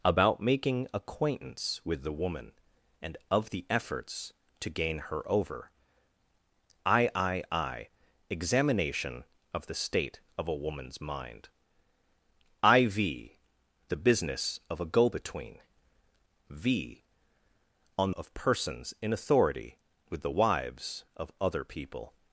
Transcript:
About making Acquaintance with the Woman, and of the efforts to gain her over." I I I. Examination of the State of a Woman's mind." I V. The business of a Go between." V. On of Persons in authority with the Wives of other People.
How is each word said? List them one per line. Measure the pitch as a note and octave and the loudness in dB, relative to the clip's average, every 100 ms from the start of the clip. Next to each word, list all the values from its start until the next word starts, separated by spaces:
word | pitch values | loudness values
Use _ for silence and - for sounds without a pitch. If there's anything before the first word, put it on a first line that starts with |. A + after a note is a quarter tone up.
About | F#2 F2 G2+ - | 4 6 4 4
making | A#2 C3+ C3+ B2+ C3 | 0 2 0 -2 -2
Acquaintance | G#2+ - - D3+ C3+ - - - - | -6 -6 -2 -2 -2 -8 -8 -8 -6
with | - D#2 | -4 -2
the | D2 | -2
Woman, | D2+ F2+ D2+ A1 _ _ _ _ _ | -2 -2 -2 -10 _ _ _ _ _
and | E2+ - _ | -12 -12 _
of | G#2 G#2+ | 0 0
the | F#2+ - | -8 -2
efforts | - - C2 - - - _ _ _ | -2 0 -6 -6 -12 -12 _ _ _
to | - | -8
gain | E2 D#2+ D#2 | -2 -2 -2
her | - D#2 - | -4 -6 2
over." | G#2 F#2+ B1 - _ _ _ _ _ _ _ _ _ _ _ | 2 2 -8 -12 _ _ _ _ _ _ _ _ _ _ _
I | F#2 A2+ A#2+ | 4 4 4
I | F#2 F#2 F#2 - | 2 0 -2 -2
I. | E2 C#2 B1 A1 _ _ _ _ | -2 -2 -6 -14 _ _ _ _
Examination | E2+ - B2+ D3 A2 D2+ - C#2 B1 - _ _ | -4 2 2 4 2 0 -2 -6 -8 -16 _ _
of | - - | -8 -6
the | |
State | - - F#2+ C#2 - _ - | -6 0 0 -2 -10 _ -8
of | E2+ | -4
a | |
Woman's | D2 D2+ D2 B1+ - | -2 -4 -6 -10 -10
mind." | D2+ C#2 B1 A1 - _ _ _ _ _ _ _ _ _ _ _ | -6 -6 -8 -14 -20 _ _ _ _ _ _ _ _ _ _ _
I | G#2 B2 B2 | 8 8 6
V. | G2 F#2+ B1+ A1+ _ _ _ _ _ _ | 2 -2 -2 -12 _ _ _ _ _ _
The | |
business | D2+ A#2+ A#2 D#2 C2 - - _ | 2 4 4 0 -4 -6 -8 _
of | D#2+ | -6
a | E2 | 2
Go | A#2 A#2+ | 4 4
between." | D#2+ - D2+ A1+ - _ _ _ _ _ _ _ _ _ | 2 -6 -10 -10 -16 _ _ _ _ _ _ _ _ _
V. | D2 A2 A#2 B1 A#1 _ _ _ _ _ _ _ _ _ | -2 0 0 -2 -12 _ _ _ _ _ _ _ _ _
On | - F#2+ | 0 0
of | F#2 - | 0 -8
Persons | - - B2 - B1 B1 - | -4 0 0 -2 -6 -12 -8
in | A2 | -4
authority | A2 - C#3 E2 B1+ A1 - _ _ _ | -4 4 6 6 2 -12 -18 _ _ _
with | E2 | -4
the | C#2+ | -2
Wives | D#2 A2 D#2+ B1+ B1+ - - - - | 4 4 4 0 -8 -12 -12 -16 -10
of | E2 _ | -10 _
other | F#2+ D#2+ | 0 0
People. | C2+ E2 - A#1+ A1+ _ _ | -6 -10 -10 -10 -12 _ _